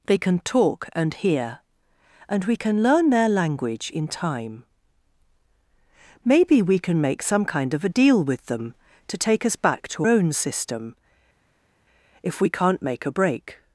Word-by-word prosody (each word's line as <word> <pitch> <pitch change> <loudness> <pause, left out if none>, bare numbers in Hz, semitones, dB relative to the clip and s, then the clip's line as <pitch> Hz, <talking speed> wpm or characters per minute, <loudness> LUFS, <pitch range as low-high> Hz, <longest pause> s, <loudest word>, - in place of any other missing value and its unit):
They 200 - +3
can 185 -2 0
talk 250 +7 0
and 160 -1 -2
hear, 130 - -2 0.7
and 200 -2 -2
we 235 - +1
can 215 -1 -1
learn 300 +7 +5
their 230 -3 +4
language 145 - -2
in 160 -1 -5
time. 120 -9 -7 1.6
Maybe 300 +1 +6
we 190 -1 +2
can 175 -3 -1
make 135 -2 -1
some 205 0 +1
kind 140 -7 -3
of 150 - -3
a 200 - 0
deal 250 +1 +5
with 135 -3 -4
them 115 -1 -7 0.3
to 205 - -7
take 220 +4 +1
us 235 - +1
back - - -1
to - - -4
own 210 -9 +3
system, 120 -5 -4 1.3
if - - -6
we - - +2
can't 185 0 0
make 130 -1 -6
a 140 - -3
break." 190 -3 -2
180 Hz, 160 wpm, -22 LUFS, 135-215 Hz, 1.6 s, Maybe